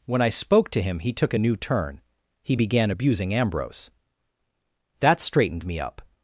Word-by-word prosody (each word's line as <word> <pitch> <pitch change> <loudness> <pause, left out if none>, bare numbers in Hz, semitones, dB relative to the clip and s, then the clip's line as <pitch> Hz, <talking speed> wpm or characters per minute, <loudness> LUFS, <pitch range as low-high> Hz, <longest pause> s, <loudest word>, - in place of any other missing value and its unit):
When 125 -1 -1
I 120 - +3
spoke 205 - +4
to 115 - -1
him 90 -3 -4
he 125 +9 -4
took - - -1
a 115 - +1
new 115 +1 0
turn; 70 -6 -4 0.4
he 135 - -2
began 115 -3 +1
abusing 105 -3 -1
Ambrose. 110 -8 -3 1.1
That - - +4
straightened 85 0 +2
me 85 -2 -7
up. - - -9
110 Hz, 175 wpm, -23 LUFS, 90-125 Hz, 1.1 s, spoke